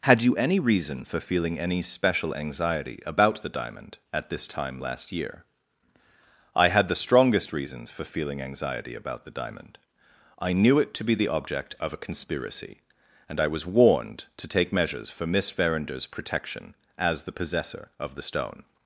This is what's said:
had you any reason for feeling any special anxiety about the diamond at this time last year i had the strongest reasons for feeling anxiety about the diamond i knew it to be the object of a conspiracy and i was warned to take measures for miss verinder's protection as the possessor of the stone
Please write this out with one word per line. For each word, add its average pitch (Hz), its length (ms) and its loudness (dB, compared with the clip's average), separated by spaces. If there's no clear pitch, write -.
had 120 180 8
you 123 120 4
any 156 240 2
reason 82 440 0
for 82 160 -4
feeling 85 400 -2
any 90 240 -2
special - 500 -2
anxiety 76 720 -4
about 104 380 2
the 90 60 -8
diamond 57 500 -10
at 76 200 -4
this 82 160 -4
time 65 320 -6
last 64 320 -6
year 78 340 -6
i 87 140 6
had 98 180 6
the 87 140 0
strongest 123 520 4
reasons 64 380 -8
for - 120 -10
feeling 71 380 -6
anxiety 67 540 -8
about 60 300 -10
the - 120 -12
diamond 55 400 -10
i 90 140 0
knew 113 260 6
it - 160 0
to - 80 -6
be 113 100 2
the 104 140 2
object 73 520 -4
of 78 140 -4
a - 80 -12
conspiracy - 800 -6
and 80 100 -4
i 78 60 4
was 78 220 -2
warned 85 580 4
to - 100 -10
take 90 260 2
measures 76 380 0
for - 160 -6
miss 92 240 2
verinder's 78 560 -2
protection - 680 -8
as 85 280 -2
the 90 120 -10
possessor 82 600 -4
of 67 160 -8
the 71 100 -10
stone 65 380 -6